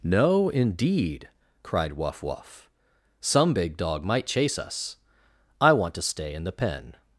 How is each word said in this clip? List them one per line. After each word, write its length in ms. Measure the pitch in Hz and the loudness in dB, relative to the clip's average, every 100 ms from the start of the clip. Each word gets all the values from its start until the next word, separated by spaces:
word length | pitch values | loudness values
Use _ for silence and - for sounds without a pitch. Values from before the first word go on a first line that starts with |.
"No, 460 | 87 95 151 196 190 | 2 4 4 4 2
indeed!" 800 | 131 123 87 160 196 82 71 - _ _ _ | 2 0 2 0 2 0 -4 -14 _ _ _
cried 300 | - 92 80 | -4 -2 -2
Wuff 300 | 73 73 - | -2 -6 -4
Wuff. 460 | 73 - - - - _ _ _ _ _ | -8 -8 -12 -20 -20 _ _ _ _ _
"Some 340 | - 139 170 | 2 4 4
big 240 | 110 85 | 2 -2
dog 280 | 78 82 76 | -2 -4 -2
might 220 | 90 127 | -2 -2
chase 320 | - 127 143 - | -2 -2 -2 -2
us. 400 | - - - - _ _ _ _ _ _ | -8 -10 -12 -14 _ _ _ _ _ _
I 140 | 147 | 4
want 200 | 143 85 | 6 2
to 60 | 90 | -4
stay 320 | - - 76 | -6 -6 -8
in 120 | 73 | -6
the 60 | 85 | -8
pen." 440 | - 117 69 60 - _ | -4 -4 -4 -12 -20 _